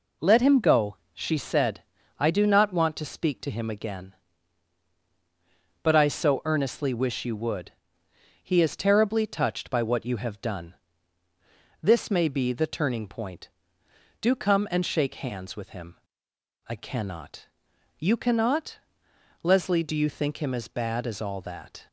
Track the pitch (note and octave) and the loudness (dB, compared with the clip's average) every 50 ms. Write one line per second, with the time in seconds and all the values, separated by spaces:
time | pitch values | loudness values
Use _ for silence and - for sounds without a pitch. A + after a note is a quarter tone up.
0 | _ _ _ _ D#3 F3+ G#3+ A#3 A#3 C#4+ C#4+ B3+ - E3+ C#3 A#2+ G#2+ G#2 - _ | _ _ _ _ 4 4 6 6 6 6 6 6 6 6 4 4 2 -2 -6 _
1 | _ _ _ - - - D#3+ C#3+ - - - D3+ C3+ C3 A#2+ - _ _ _ _ | _ _ _ -12 -4 -2 -2 -2 -2 0 0 2 2 2 -2 -6 _ _ _ _
2 | _ _ _ _ C#3 D#3+ D#3+ G3 G#3 G#3 G3+ G3+ G#3+ G3+ F#3 E3+ D#3+ D#3+ D3+ - | _ _ _ _ 0 2 2 2 2 4 6 4 4 4 2 0 0 0 -2 -4
3 | D#3 - - - - D#3 C3+ _ - D3 G2+ A#2 A2+ A2+ A2 G#2 - G#2+ G2 F#2 | -10 -10 -6 -2 -2 -2 -2 _ -6 -6 -4 -4 -4 -4 -6 -6 -6 -8 -8 -8
4 | F#2 F#2+ _ _ _ _ _ _ _ _ _ _ _ _ _ _ _ _ _ _ | -10 -14 _ _ _ _ _ _ _ _ _ _ _ _ _ _ _ _ _ _
5 | _ _ _ _ _ _ _ _ _ _ _ _ _ _ _ _ _ D#3+ D#3 D#3 | _ _ _ _ _ _ _ _ _ _ _ _ _ _ _ _ _ 4 4 6
6 | D3 D3 - - - D3+ C#3 - - D#3 D#3 D3 C#3 C3 - - D3 C3+ B2 A2+ | 4 4 0 0 2 2 2 2 0 -2 0 0 0 -2 -4 -4 -4 -2 0 0
7 | C3 B2+ - - - B2 A2 G#2 A2+ A#2 G#2+ F#2 F2+ - _ _ _ _ _ _ | -2 -2 -2 -4 -4 -4 -4 -2 -4 -4 -4 -6 -8 -12 _ _ _ _ _ _
8 | _ _ _ _ _ _ _ _ _ - F#3 F3 E3 D3+ - - - G3+ G3+ G#3+ | _ _ _ _ _ _ _ _ _ 0 2 2 4 2 0 -2 2 4 4 4
9 | A3 G3+ A3 A3+ A3 G#3+ - - D3 A2+ - - - - - A#2+ A#2 A2 A#2+ A#2 | 4 2 2 -2 -2 -2 -2 -2 -2 -2 -2 -6 -8 -4 -2 -2 0 0 0 -2
10 | - B2 B2 G2+ A#2+ A#2 G#2 - - A#2 G2+ F2+ E2+ E2 - _ _ _ _ _ | 0 -2 -4 -2 -2 -6 -6 -4 -6 -4 -4 -4 -8 -12 -18 _ _ _ _ _
11 | _ _ _ _ _ _ _ _ _ _ _ _ _ _ _ _ - E3+ A#3 A3+ | _ _ _ _ _ _ _ _ _ _ _ _ _ _ _ _ 4 4 4 4
12 | - - G3+ F3+ E3+ D3+ C3 C#3 B2+ B2 B2 B2 D#3 - - - D#3 C3+ B2 A2+ | 4 0 0 2 2 2 0 0 0 0 0 0 -2 -2 -2 -4 -2 -2 -2 -4
13 | G#2+ F#2+ - - A2 F#2+ F2+ - - - _ _ _ _ _ _ _ _ _ _ | -6 -8 -8 -8 -8 -8 -8 -12 -18 -20 _ _ _ _ _ _ _ _ _ _
14 | _ _ _ _ - A#3 C4 B3+ - G3+ G3+ G3+ G#3 - F3+ F3+ F3 - - E3 | _ _ _ _ 0 0 0 0 2 2 2 2 2 0 -2 -2 -2 0 0 0
15 | C#3+ C3+ - - - B2 G#2+ F#2+ F#2 F#2 - G#2 F#2+ - - F#2+ E2+ E2+ - _ | 0 0 -4 -8 -8 -8 -8 -8 -10 -10 -10 -10 -12 -10 -10 -12 -12 -12 -16 _
16 | _ _ _ _ _ _ _ _ _ _ _ _ _ - A#2+ A2 - - - A#2+ | _ _ _ _ _ _ _ _ _ _ _ _ _ -10 -10 -10 -8 -6 -4 -4
17 | G#2 G2 F2 E2 D2 - - - - _ _ _ _ _ _ _ _ _ _ _ | -4 -4 -6 -8 -10 -14 -18 -20 -20 _ _ _ _ _ _ _ _ _ _ _
18 | D3+ F3+ A#3 A#3 - B3 A#3 A3+ A3 A#3+ C#4 D#4+ _ - - - _ _ _ _ | 0 0 0 0 0 -2 0 2 2 0 0 -2 _ -8 -18 -18 _ _ _ _
19 | _ _ _ _ _ _ _ _ - E3+ F#3 F#3+ - - F3+ E3+ E3 D3+ D#3 D3+ | _ _ _ _ _ _ _ _ 2 2 2 2 4 0 0 0 0 -2 0 0
20 | D3 D3+ - - D3+ D3 D3 - D#3 C3 C3 A#2+ A2+ - _ B2 A#2 A2+ A2+ A#2+ | 0 -2 0 -2 -4 -2 -2 -4 -4 -2 -2 -4 -6 -6 _ -4 -2 -2 -2 -2
21 | A#2+ B2 G#2 - A2 G2+ G2 G2 F#2 F#2 F2 E2+ D#2+ - - - - _ | -2 -4 -6 -4 -6 -6 -6 -6 -8 -8 -10 -10 -14 -16 -18 -20 -20 _